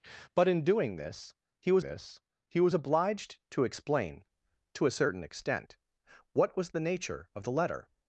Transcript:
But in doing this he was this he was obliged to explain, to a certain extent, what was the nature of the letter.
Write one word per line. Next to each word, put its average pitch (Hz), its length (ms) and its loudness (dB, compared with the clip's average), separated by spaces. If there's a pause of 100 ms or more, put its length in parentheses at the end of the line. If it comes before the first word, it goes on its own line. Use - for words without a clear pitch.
(340)
But 180 120 8
in 175 160 2
doing 156 320 2
this - 380 -10 (260)
he - 120 0
was 185 140 4
this 76 400 -8 (280)
he 170 120 -2
was 180 140 6
obliged 170 640 0 (140)
to 139 120 2
explain, 110 600 -2 (500)
to - 120 0
a 127 60 4
certain 92 320 0
extent, - 520 -6 (560)
what 175 240 2
was 180 140 -2
the 165 100 -4
nature 160 560 -4
of 101 80 -10
the 120 80 -4
letter. 135 380 -4 (180)